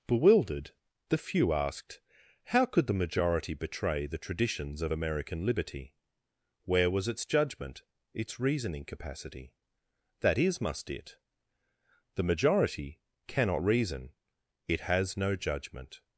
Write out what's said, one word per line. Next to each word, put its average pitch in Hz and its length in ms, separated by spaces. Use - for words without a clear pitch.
Bewildered, 120 640
the 156 80
few 104 360
asked 71 460
how 254 200
could 160 220
the 104 60
majority 87 600
betray 76 540
the 76 100
traditions 78 640
of 80 120
American 80 540
liberty? 87 500
Where 90 260
was 95 200
its - 160
judgment, 143 580
its - 260
reasoning 117 460
capacity? - 680
That 87 180
is 175 220
must 80 280
it, - 280
the 95 60
majority 87 760
cannot 92 340
reason; 87 500
it 82 140
has 92 360
no 98 200
judgment. 71 640